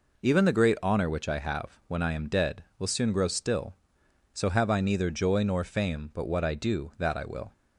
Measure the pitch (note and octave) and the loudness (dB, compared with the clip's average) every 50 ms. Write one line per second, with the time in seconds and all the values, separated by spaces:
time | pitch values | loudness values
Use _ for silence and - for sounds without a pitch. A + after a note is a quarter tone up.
0 | _ _ _ _ - A#2+ C#3+ F3+ G3 F#3 B2 A2 A2+ A2+ G#2+ - - F#2+ G#2+ G#2 | _ _ _ _ 2 4 4 6 4 4 4 6 4 4 4 2 0 0 2 2
1 | F#2 D#2+ D#2 D2+ - - D2+ D2 C#2 D#2 D2 D2 - - - _ _ _ F2 E2+ | 2 0 -2 -4 -4 -4 -4 -4 -4 -4 -4 -4 -6 -10 -16 _ _ _ -2 -2
2 | E2+ E2 D#2+ D#2 D#2 D2+ F#2+ F#2+ E2+ C#2+ - - - _ _ _ F#2+ F#2 - - | 0 0 -2 -2 -4 0 2 2 2 0 -2 -8 -16 _ _ _ -6 -4 -2 -2
3 | B2 A2+ F#2+ F#2+ F#2 F2 - - _ A#2+ A#2 F#2 - - - _ _ _ _ _ | -2 0 2 2 0 0 -2 -4 _ -2 -2 -2 -4 -8 -14 _ _ _ _ _
4 | _ _ _ _ _ _ _ - - G2 F2 A#2 A#2 G#2 G#2+ G2 F#2+ G2 G2+ F2+ | _ _ _ _ _ _ _ -2 -2 2 2 2 2 4 2 2 2 2 2 2
5 | F#2 F2 D#2+ - F#2+ F#2 G2 G#2 G#2 G2+ F#2+ F2+ F2 - - G#2+ G#2 F#2 D#2+ D2 | 0 -2 0 0 0 2 2 2 2 0 0 -2 -4 -2 -2 -2 -2 -2 -4 -6
6 | D2+ D#2 _ F2 C2 B1 E2+ F2 E2 D#2+ D2+ D2+ - A#2 A2 D#2+ C#2 - - - | -8 -10 _ -8 -4 -2 -2 0 0 -2 -2 -2 -2 -2 -2 -2 -4 -8 -8 -4
7 | E2+ D#2+ D2+ C#2+ D2 D2 - C2 - - _ _ _ _ _ | -2 -2 -2 -4 -8 -8 -8 -10 -10 -12 _ _ _ _ _